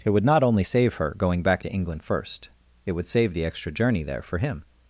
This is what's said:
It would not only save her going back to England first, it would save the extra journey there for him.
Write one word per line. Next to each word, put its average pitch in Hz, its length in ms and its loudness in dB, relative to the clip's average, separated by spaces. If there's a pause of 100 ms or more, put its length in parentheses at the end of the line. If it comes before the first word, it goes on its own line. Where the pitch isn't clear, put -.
It 110 60 2
would 101 160 4
not 147 180 4
only 113 200 4
save 123 340 2
her 76 220 -2
going 87 240 0
back 92 220 2
to - 120 -8
England 85 320 -4
first, - 460 -6 (360)
it 98 60 -4
would 85 160 -2
save 117 260 0
the 82 120 -2
extra 80 260 -6
journey 107 320 0
there 67 180 -6
for - 160 -6
him. 87 260 -4 (260)